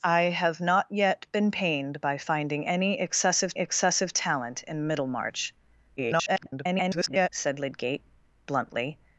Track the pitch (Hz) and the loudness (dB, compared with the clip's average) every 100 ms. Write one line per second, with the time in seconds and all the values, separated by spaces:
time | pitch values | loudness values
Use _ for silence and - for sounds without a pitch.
0 | 175 170 175 175 175 165 175 185 - 202 | 4 4 4 4 0 2 4 4 2 2
1 | 196 - - 208 208 202 185 143 139 147 | 2 2 -2 2 2 2 0 0 -2 -2
2 | 147 139 - 156 147 147 151 180 196 202 | -2 -2 0 0 0 -2 0 0 0 0
3 | 185 - 185 180 185 - 175 - 185 - | -2 2 2 2 0 -2 -4 2 2 2
4 | 185 - 175 143 120 127 - 156 151 151 | 0 -2 -2 -2 -4 -10 -8 -4 -2 0
5 | 131 123 107 - - _ _ _ _ - | -2 -2 -4 -6 -10 _ _ _ _ -6
6 | 120 160 - 190 - 135 180 185 185 175 | 0 0 0 -4 -4 -8 -2 0 0 -2
7 | - 190 180 - 147 139 139 127 123 139 | 0 0 0 0 -4 -2 -6 -4 -4 -4
8 | _ _ _ _ - 139 101 117 131 156 | _ _ _ _ -4 -2 -2 -4 -6 -8
9 | _ | _